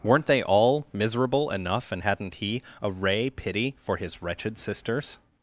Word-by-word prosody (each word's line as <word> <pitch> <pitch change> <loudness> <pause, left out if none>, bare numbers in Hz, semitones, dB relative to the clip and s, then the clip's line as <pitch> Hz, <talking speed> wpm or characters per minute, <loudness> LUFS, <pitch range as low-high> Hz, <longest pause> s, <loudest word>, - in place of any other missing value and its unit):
Weren't 130 +8 +5
they 140 -4 +5
all 125 +9 +5
miserable 125 +7 +1
enough 95 +5 -2
and 90 -1 -5
hadn't 100 -2 -1
he 110 +4 -3 0.2
a 105 - -1
ray 100 +6 +1
pity 135 0 -3
for - - -2
his 85 -4 -8
wretched 95 +6 -5
sisters? - - -3
110 Hz, 165 wpm, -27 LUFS, 95-130 Hz, 0.2 s, Weren't